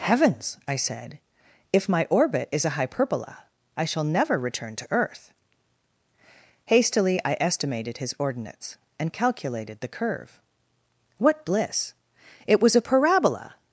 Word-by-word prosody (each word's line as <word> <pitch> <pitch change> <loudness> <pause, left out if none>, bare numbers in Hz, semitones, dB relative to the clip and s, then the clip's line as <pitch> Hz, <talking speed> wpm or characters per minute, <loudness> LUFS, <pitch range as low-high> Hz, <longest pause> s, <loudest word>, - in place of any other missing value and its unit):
"Heavens!" - - +2
I 140 -1 -2
said, - - -4 0.5
"if 195 +1 +3
my 170 -4 +1
orbit 300 +2 +2
is 150 - +1
a 160 - 0
hyperbola, 145 - -3 0.4
I 155 - -1
shall 155 -1 -2
never 155 +1 +1
return 115 -3 -6
to - - -8
earth." - - -2 1.3
Hastily 215 -5 +4
I - - +1
estimated 125 -9 -2
his 130 0 -5
ordinates, 125 -6 -6 0.2
and 160 +2 -3
calculated 125 - -3
the 125 - -7
curve. 230 0 -6 0.8
What 310 0 +3
bliss! - - -1 0.5
It 210 -1 +5
was 235 +1 +7
a - - +6
parabola! 300 - +3
160 Hz, 130 wpm, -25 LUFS, -, 1.3 s, was